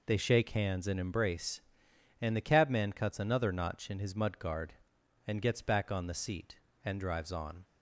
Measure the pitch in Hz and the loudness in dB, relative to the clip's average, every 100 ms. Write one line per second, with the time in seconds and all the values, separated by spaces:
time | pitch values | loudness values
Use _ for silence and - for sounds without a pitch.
0 | - 107 - 120 113 110 101 92 95 95 | 2 0 6 4 4 0 0 0 0 0
1 | 92 110 107 85 - - _ _ _ _ | 0 0 0 0 -6 -8 _ _ _ _
2 | _ _ 113 110 - 151 151 120 101 - | _ _ -2 0 6 6 6 4 0 0
3 | 107 - 104 123 113 90 87 - - 95 | -2 -2 0 2 2 0 -2 -4 -8 -6
4 | 101 98 107 - 90 80 80 - _ _ | -4 0 -2 -2 -4 -4 -6 -12 _ _
5 | _ _ - 104 120 110 - 104 - 98 | _ _ -6 -2 -2 -2 0 0 0 -4
6 | 87 85 - 87 - - _ _ 104 98 | -4 -6 -6 -8 -10 -20 _ _ -6 -4
7 | 92 85 80 87 76 85 95 _ | -2 -4 -4 -6 -6 -10 -18 _